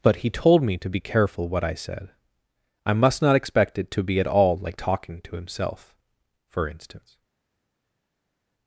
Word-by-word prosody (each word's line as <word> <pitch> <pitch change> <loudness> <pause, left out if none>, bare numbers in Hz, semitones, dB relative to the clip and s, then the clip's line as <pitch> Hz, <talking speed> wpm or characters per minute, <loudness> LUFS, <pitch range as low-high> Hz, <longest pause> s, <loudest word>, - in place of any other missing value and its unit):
But 110 -2 +4
he 120 - -3
told 165 +6 +5
me 100 -7 -1
to 95 - -8
be 100 +2 -3
careful 100 -3 0
what 90 0 -3
I 85 - -3
said; - - -11 0.8
I 105 - +2
must 130 +7 +3
not 140 -3 +5
expect 135 - +1
it - - -5
to 100 - -2
be 95 0 -1
at 95 - 0
all 95 -4 +4
like 90 -3 -10
talking 95 -3 -5
to 95 - -12
himself, 90 +1 -8 0.5
for - - -4
instance. - - -19
95 Hz, 175 wpm, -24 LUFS, 90-110 Hz, 0.8 s, told